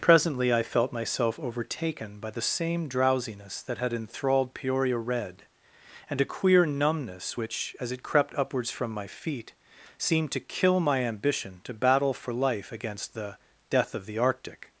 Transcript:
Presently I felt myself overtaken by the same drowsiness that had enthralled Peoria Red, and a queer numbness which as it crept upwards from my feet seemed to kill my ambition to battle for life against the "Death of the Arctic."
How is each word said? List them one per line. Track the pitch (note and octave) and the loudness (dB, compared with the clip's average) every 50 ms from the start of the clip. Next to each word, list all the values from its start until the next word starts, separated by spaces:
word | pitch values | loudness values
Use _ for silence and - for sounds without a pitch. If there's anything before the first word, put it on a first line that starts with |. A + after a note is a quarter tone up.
Presently | - - E3+ D#3+ - E3+ C#3+ B2 B2+ B2 | 8 8 8 8 6 2 0 0 2 2
I | A#2+ A#2 A2+ | 2 2 0
felt | - - B2 A#2 C3+ | 0 0 0 0 0
myself | - A#2 A2+ - - - B2 A#2 A2+ - | -2 -6 -4 -4 0 0 0 0 0 -2
overtaken | D#3+ B2 A2+ A#2+ A#2 - - - E3 D#3+ D3 - A#2 G#2 G#2 G#2 | -6 -6 -4 -4 -6 -6 -6 -4 -4 -4 -4 -6 -10 -12 -10 -10
by | A2 A2 | -10 -8
the | A2 A#2+ | -6 -4
same | - - - - E3 E3 E3+ E3+ E3 | -4 -4 -2 -2 -2 0 0 -2 -4
drowsiness | C#3+ A#2+ B2+ C3 C3 C3 C3 A#2+ A2+ G#2 G2+ G2+ G2 - - | -2 0 2 4 4 4 2 -2 -6 -10 -10 -12 -12 -12 -12
that | - - B2 | -6 -6 -4
had | G2+ B2 B2 A#2+ | -2 -2 -2 -2
enthralled | A2+ A2+ G#2 - - - C3+ C3+ C3+ C3 B2 _ | -2 -4 -8 -8 -2 2 4 4 4 2 0 _
Peoria | - - C3 C3 C3+ C3+ C3 B2 | -6 -2 -2 0 2 2 0 0
Red, | A#2 A2+ A#2+ B2 A#2+ G#2+ F#2 F2+ - - _ _ _ _ _ _ - - - - - - - | -2 -2 -2 -2 -2 -4 -6 -10 -16 -20 _ _ _ _ _ _ -20 -20 -20 -20 -20 -8 -6
and | D3 C3 | -2 -2
a | C#3 | -2
queer | - - - - F#3 F#3 F3+ F3 | -2 -2 0 4 6 6 6 6
numbness | D#3 C#3+ C#3 D3 D3+ D#3+ D#3 C3+ G2 F2+ F#2 - - - | 4 0 0 0 0 0 0 -4 -6 -8 -10 -10 -8 -4
which | A#2+ A2+ A2+ - - - - - - | -4 -4 -4 -4 -6 -8 -8 -8 -8
as | B2+ A#2 | -6 -6
it | B2+ B2 | -6 -8
crept | - - - D3+ C#3+ - - | -8 2 2 2 2 4 -2
upwards | D3+ C3+ - - B2+ A#2 - | -4 -2 -2 -2 -4 -4 -4
from | - - C3 A2+ | -4 -4 -4 -4
my | A2 G#2+ G2+ | -4 -6 -8
feet | G2 - - - E3 D3 A#2+ - - _ _ _ _ - - - - - | -8 -12 -8 -6 -6 -6 -6 -8 -14 _ _ _ _ -20 -20 -20 -20 -12
seemed | _ - - E3 D#3+ D#3+ - | _ -2 0 2 0 0 0
to | - - | -4 -6
kill | - - - - - F#3 F#3 F#3 | -6 -6 -2 4 4 6 6 6
my | E3+ D3+ C#3 C3 | 4 4 4 2
ambition | B2 A#2+ A2 G#2 G#2+ C#3+ C#3 - - G2 F#2 F2+ _ | 2 0 -2 0 0 0 0 0 -6 -10 -14 -12 _
to | - | -12
battle | A#2 G#2+ B2 B2+ C3 C#3 C#3 C#3 | -4 2 4 6 6 6 4 2
for | B2+ - - - A#2 | 0 -2 -4 -4 -2
life | B2 C3 C3+ A#2+ G#2 G2 - | 0 0 0 0 -2 -6 -8
against | A#2 G#2+ - A2 G#2 G2+ - - - | -8 -6 -6 -6 -6 -6 -10 -8 -6
the | A2+ G#2 G2+ G2+ - _ _ _ _ _ _ | -6 -6 -6 -8 -14 _ _ _ _ _ _
"Death | C3+ B2+ A2+ - - | 2 2 2 2 -4
of | G#2+ F#2+ | -8 -8
the | G2+ G#2 A2 | -4 -2 2
Arctic." | A#2+ C3 B2 - - - - _ - - _ _ | 2 2 2 0 -8 -14 -14 _ -20 -20 _ _